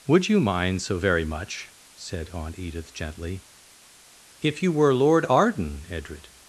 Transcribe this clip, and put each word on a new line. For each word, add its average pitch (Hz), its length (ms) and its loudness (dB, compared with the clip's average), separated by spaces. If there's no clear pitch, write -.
"Would 185 220 4
you 214 100 6
mind 92 420 2
so 98 160 -4
very 87 280 2
much," 78 440 -8
said - 360 -10
Aunt 80 260 -10
Edith 85 360 -10
gently, 82 500 -10
"if 151 220 -2
you 185 80 2
were 147 220 4
Lord 151 340 4
Arden, 127 640 2
Edred? 78 400 -10